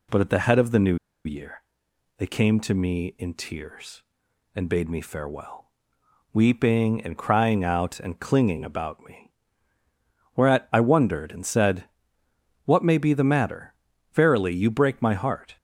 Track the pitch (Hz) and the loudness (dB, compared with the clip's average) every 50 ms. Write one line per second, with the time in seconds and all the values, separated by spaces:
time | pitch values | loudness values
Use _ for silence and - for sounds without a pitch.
0 | _ _ - 101 98 - - 101 - - 120 123 120 117 117 107 98 92 90 87 | _ _ 0 0 0 0 0 0 2 2 2 2 2 2 2 4 4 4 2 0
1 | _ _ _ _ _ 80 71 71 73 - - - _ _ _ _ _ _ _ _ | _ _ _ _ _ -10 -10 -10 -12 -16 -18 -20 _ _ _ _ _ _ _ _
2 | _ _ _ _ 95 - - - 113 107 110 110 107 - 101 95 90 90 90 87 | _ _ _ _ -8 -6 0 0 2 2 2 0 0 0 -2 0 0 -2 -2 -4
3 | 85 87 - _ 92 87 82 - - - 85 78 76 76 - - - - - - | -4 -6 -8 _ -10 -10 -8 -10 -12 -12 -12 -12 -12 -14 -18 -18 -20 -20 -20 -20
4 | _ _ _ _ _ _ _ _ _ _ _ 104 90 82 90 87 85 80 85 78 | _ _ _ _ _ _ _ _ _ _ _ -8 -4 -2 -2 -2 -2 -2 -6 -8
5 | - - - 78 73 71 73 69 69 - - - _ _ _ _ _ _ _ _ | -8 -10 -12 -10 -10 -10 -12 -14 -14 -16 -20 -20 _ _ _ _ _ _ _ _
6 | _ _ _ _ _ _ - 107 110 120 123 - - 117 113 113 113 110 113 - | _ _ _ _ _ _ 0 2 4 4 2 2 2 2 2 2 0 0 -2 -4
7 | - 85 82 - - - 107 110 113 113 110 101 90 87 87 87 90 87 - - | -6 -10 -12 -8 -2 0 2 2 4 2 2 0 0 0 0 0 -2 -4 -6 -10
8 | - 95 85 _ - - 143 135 127 104 85 76 - 78 73 92 80 78 73 _ | -12 -12 -12 _ -4 0 2 2 2 2 0 -4 -8 -8 -8 -8 -8 -8 -10 _
9 | - - - - _ _ _ _ _ _ _ _ _ _ _ _ _ _ _ _ | -20 -20 -20 -20 _ _ _ _ _ _ _ _ _ _ _ _ _ _ _ _
10 | _ _ _ _ _ _ _ - 127 135 131 127 - _ - 113 117 120 156 160 | _ _ _ _ _ _ _ 2 2 4 2 2 0 _ 0 2 4 4 4 2
11 | 131 92 87 73 76 78 - 85 90 - - 117 104 101 92 90 - _ _ _ | 2 0 -2 -6 -8 -12 -14 -12 -10 -4 0 2 2 2 0 -2 -8 _ _ _
12 | _ _ _ _ _ _ _ _ _ _ _ _ _ - 151 180 - 170 160 156 | _ _ _ _ _ _ _ _ _ _ _ _ _ 0 2 2 4 2 2 2
13 | 143 151 147 135 135 139 143 143 117 82 - 82 - - _ _ _ _ _ _ | 2 0 0 2 2 2 2 0 0 -2 -6 -12 -16 -20 _ _ _ _ _ _
14 | _ _ _ - 156 165 139 107 95 90 87 90 98 113 110 139 143 135 131 _ | _ _ _ 4 4 4 4 2 2 -2 -2 0 0 0 2 2 0 0 0 _
15 | 113 113 107 92 - 135 101 - - - - _ | 0 0 0 0 -2 -4 -6 -6 -10 -20 -20 _